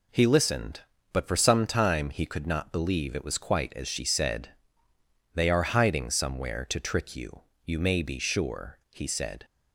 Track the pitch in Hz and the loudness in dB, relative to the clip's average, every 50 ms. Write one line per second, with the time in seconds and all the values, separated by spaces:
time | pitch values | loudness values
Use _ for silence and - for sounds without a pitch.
0 | _ _ - - 120 117 135 156 - - - 64 57 - - - - _ _ _ | _ _ 4 4 6 6 6 4 4 2 -2 -4 -6 -8 -12 -14 -18 _ _ _
1 | _ _ - 95 - - 92 85 - - 117 113 113 - - 117 110 98 85 78 | _ _ -2 -2 0 0 0 4 6 6 6 6 4 0 2 2 4 4 4 2
2 | 73 71 71 - 82 - - 80 73 82 80 76 - - - 82 80 90 95 82 | 0 -4 -2 -4 -4 -4 -4 -6 -2 -2 -2 -2 -2 -4 -4 -2 0 0 0 0
3 | 71 67 - 73 - 76 - - - - 101 82 67 - - - 65 - - - | 0 -2 -6 -6 -6 -4 -6 -6 0 0 0 0 0 -2 -6 -8 -8 -6 -6 -4
4 | - - - - 73 65 57 55 - - - _ _ _ _ _ _ _ _ _ | -2 -2 0 2 0 0 0 -4 -8 -14 -20 _ _ _ _ _ _ _ _ _
5 | _ _ _ _ _ _ _ 85 85 85 87 87 85 - - 120 117 107 80 71 | _ _ _ _ _ _ _ 0 2 4 4 2 2 2 2 4 4 4 2 0
6 | 64 62 - - 76 67 65 64 65 62 55 60 64 - - - - - - 87 | -4 -2 -2 -2 -2 -2 -4 -6 -6 -6 -6 -8 -6 -6 -6 -6 -4 -2 -2 -2
7 | - - - 65 60 50 - - _ _ _ _ _ - 82 78 87 92 92 87 | -2 -4 -10 -10 -10 -10 -12 -18 _ _ _ _ _ -4 -2 0 2 2 2 0
8 | 78 69 67 64 - - - 104 80 64 53 50 50 - - _ _ _ _ - | 0 -4 -6 -4 -4 -2 -2 -2 -2 -2 -4 -8 -10 -14 -16 _ _ _ _ -8
9 | 71 - - - 64 53 50 - - _ _ _ _ _ | -6 -6 -4 -4 -6 -6 -8 -14 -18 _ _ _ _ _